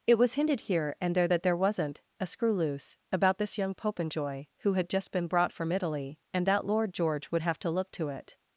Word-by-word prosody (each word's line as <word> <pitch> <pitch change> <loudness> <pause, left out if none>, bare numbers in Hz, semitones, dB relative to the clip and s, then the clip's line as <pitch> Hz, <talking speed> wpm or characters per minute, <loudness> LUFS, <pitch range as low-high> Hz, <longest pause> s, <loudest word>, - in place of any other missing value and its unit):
It 235 - +9
was 240 +1 +4
hinted 295 -2 +2
here 160 -6 0
and 175 -1 0
there 175 -1 +5
that 175 -1 +2
there 180 -2 +3
wasn't 180 -6 0 0.2
"a 190 - -1
screw 225 +5 +1
loose" 155 -8 -2 0.2
about 190 0 +4
this 210 0 -1
young 195 -1 -1
Popenjoy, 155 -9 -3
who 200 -2 +2
had 180 -2 0
just 195 0 0
been 175 -2 -1
brought 175 +1 +3
from 165 0 -3
Italy, 155 -6 -3
and 180 +1 +1
that 200 0 +3
Lord 215 -2 +1
George 155 -4 -1
would 170 -1 +1
have 165 -2 0
to 170 - -1
look 185 +3 -2
to 160 -3 -2
it. 140 -1 -9
180 Hz, 230 wpm, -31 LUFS, 160-195 Hz, 0.2 s, It